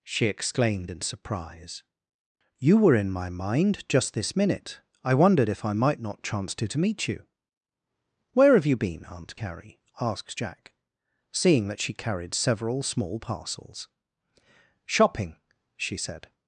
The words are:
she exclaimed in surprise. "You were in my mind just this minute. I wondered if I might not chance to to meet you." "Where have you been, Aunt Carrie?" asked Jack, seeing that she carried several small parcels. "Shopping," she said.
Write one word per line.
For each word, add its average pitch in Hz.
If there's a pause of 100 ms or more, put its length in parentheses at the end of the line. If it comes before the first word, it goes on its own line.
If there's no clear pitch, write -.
she -
exclaimed 101
in 85
surprise. 85 (720)
"You 170
were 185
in 101
my 90
mind 107
just -
this -
minute. 190 (240)
I 131
wondered 143
if -
I 104
might 127
not 107
chance 98
to 110
to 135
meet 202
you." - (1080)
"Where 277
have 156
you 139
been, 85
Aunt 85
Carrie?" 90 (200)
asked -
Jack, - (580)
seeing 131
that 104
she -
carried 87
several 117
small 110
parcels. - (1000)
"Shopping," 104 (400)
she -
said. - (200)